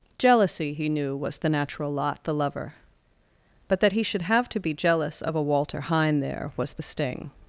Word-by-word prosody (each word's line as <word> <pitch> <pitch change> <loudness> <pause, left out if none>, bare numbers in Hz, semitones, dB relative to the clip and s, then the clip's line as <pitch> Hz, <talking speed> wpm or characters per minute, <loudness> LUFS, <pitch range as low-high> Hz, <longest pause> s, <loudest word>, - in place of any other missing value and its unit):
Jealousy, 200 - +4
he 155 0 -3
knew, 145 -2 -2
was 140 0 -5
the 160 - 0
natural 145 0 -2
lot 145 0 -3
the 160 - -2
lover. 145 -1 -3 0.9
But 190 -1 +2
that 205 -1 +5
he 225 +2 +1
should 205 -3 -1
have 230 +7 +3
to 215 - -3
be 160 -4 -2
jealous 160 -1 +1
of 160 0 -3
a 155 - +1
Walter 145 0 0
Hine 155 -1 +2
there 135 - -5
was - - -2
the - - -9
sting. - - -3
155 Hz, 200 wpm, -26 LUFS, 145-180 Hz, 0.9 s, that